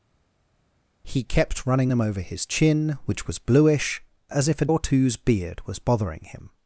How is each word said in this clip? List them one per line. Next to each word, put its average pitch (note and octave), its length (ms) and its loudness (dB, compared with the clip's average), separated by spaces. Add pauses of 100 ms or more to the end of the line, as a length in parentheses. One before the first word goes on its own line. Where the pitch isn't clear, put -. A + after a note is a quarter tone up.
(1040)
He C3 160 -2
kept - 460 0
running B2+ 240 2
them B2 100 2
over G#2 220 -2
his - 240 -10
chin, D#3 580 2
which - 240 -6
was E2 100 -6
bluish, D3 640 2 (280)
as C#3 180 0
if D#3+ 140 0
a D3+ 100 0
or D#3+ 140 0
two's C3 360 2
beard F2+ 520 -2
was G2 100 -10
bothering G2+ 460 -2
him. - 280 -18 (140)